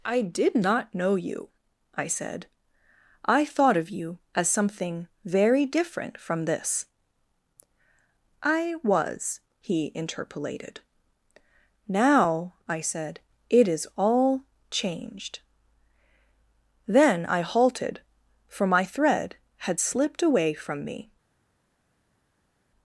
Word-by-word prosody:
"I 245 +2 +1
did 230 - 0
not 225 +1 +1
know 185 +2 +1
you," 185 -3 -5 0.4
I - - -4
said. - - -5 0.8
"I 290 +2 +4
thought 280 -5 +4
of 165 +3 -2
you 175 -1 -8 0.2
as 175 -1 +2
something 185 -5 -1 0.2
very 215 +9 +4
different 300 -3 -3
from 165 -1 -4
this." 160 -2 -1 1.5
"I 325 +3 0
was," 200 -4 0 0.2
he 160 -7 -3
interpolated. 160 0 -8 1.1
"Now," 195 - +3
I 165 -1 -4
said, 160 -1 -5 0.3
"it 240 +1 +7
is 160 -2 -2
all 255 +6 +3 0.3
changed." - - -5 1.5
Then 265 - +5
I 180 0 0
halted, 250 - +1 0.5
for 200 - -2
my 185 -1 +4
thread 280 +11 +1 0.3
had 180 -2 0
slipped 295 - 0
away 175 - +3
from 150 -1 -8
me. 235 -3 -11
200 Hz, 100 wpm, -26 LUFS, 170-265 Hz, 1.5 s, it